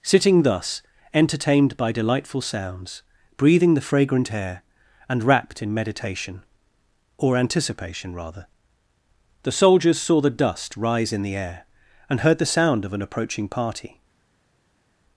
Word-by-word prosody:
Sitting 195 -2 +5
thus, 135 -6 -1 0.3
entertained 150 -3 +3
by 115 -3 -2
delightful 120 +4 -2
sounds, 95 -6 -8 0.3
breathing 170 +4 +5
the 140 - 0
fragrant 135 -4 0
air, 95 -4 -7 0.5
and 125 -3 -2
wrapped 140 +1 +2
in 105 -1 -5
meditation, 95 -4 -7 0.7
or 130 -2 +1
anticipation 115 - -3
rather, 85 -2 -13 1.0
the - - -3
soldiers 170 -4 +5
saw 160 -2 +3
the 145 0 +2
dust 115 - -3
rise 115 +1 -1
in 105 -3 -4
the 100 -1 -6
air, 90 -2 -9 0.4
and - - -2
heard 160 +1 +4
the 165 - +1
sound 160 -13 +2
of 100 - -10
an 100 -1 -5
approaching 105 0 -6
party. 115 0 -7
120 Hz, 135 wpm, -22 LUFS, 100-150 Hz, 1.0 s, Sitting